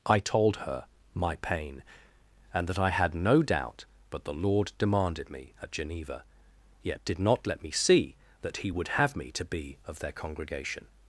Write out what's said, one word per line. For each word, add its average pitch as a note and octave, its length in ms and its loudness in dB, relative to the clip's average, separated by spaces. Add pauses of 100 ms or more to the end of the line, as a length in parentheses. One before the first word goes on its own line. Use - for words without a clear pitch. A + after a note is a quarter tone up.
I G#2+ 140 6
told G#2+ 380 4
her C2 280 -8 (280)
my E2+ 240 0
pain, D2 460 -4 (680)
and F2 140 0
that F2+ 120 -2
I F#2+ 100 4
had F2+ 240 2
no G#2+ 300 4
doubt C#2+ 420 -2 (240)
but - 160 -8
the D2+ 80 -6
Lord G2 440 2
demanded F#2+ 540 2
me C2+ 320 -14
at - 120 -12
Geneva, D#2 520 -8 (600)
yet E2 220 -6
did E2 140 -4
not G#2+ 260 4
let F#2+ 180 -4
me D#2+ 80 -10
see D#3+ 440 4 (260)
that E2+ 160 -8
He G2 140 -4
would F2 200 -2
have C#3+ 280 2
me B1+ 140 -8
to - 140 -6
be D2 420 -8
of D2+ 120 -12
their D#2 120 -6
congregation. D#2 760 -8 (220)